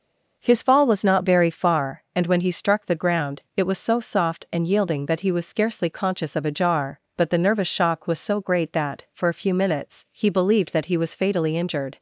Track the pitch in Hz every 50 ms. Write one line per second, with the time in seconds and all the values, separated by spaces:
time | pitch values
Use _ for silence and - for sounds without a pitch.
0 | _ _ _ _ _ _ _ _ _ - 240 - - - 262 285 285 254 208 -
1 | - 202 190 190 190 185 180 175 175 170 - - - 175 170 151 139 135 135 -
2 | _ _ _ 185 175 165 180 175 175 180 175 - - 208 202 214 _ - 175 160
3 | - 175 175 165 147 139 139 - _ _ _ - 185 185 190 - - - 226 240
4 | 233 - - 202 170 165 160 - - _ - 170 170 165 196 214 202 170 156 139
5 | 143 - 165 160 - 190 175 175 170 - - - 208 226 - - 185 165 - -
6 | 202 190 185 - 160 151 - 160 143 151 147 - 185 175 170 151 139 135 147 _
7 | _ _ _ - 170 160 - 170 175 196 220 214 185 - - - 180 170 165 -
8 | - - 165 - - - 202 208 190 - 180 175 165 151 - 165 151 147 - -
9 | - _ _ - 180 175 170 - - 196 180 185 196 190 156 143 - _ - -
10 | - _ _ - - 208 170 190 180 190 226 220 175 - - 160 151 - 180 165
11 | 165 160 - - 190 196 196 180 160 156 156 165 180 180 - 147 139 135 135 _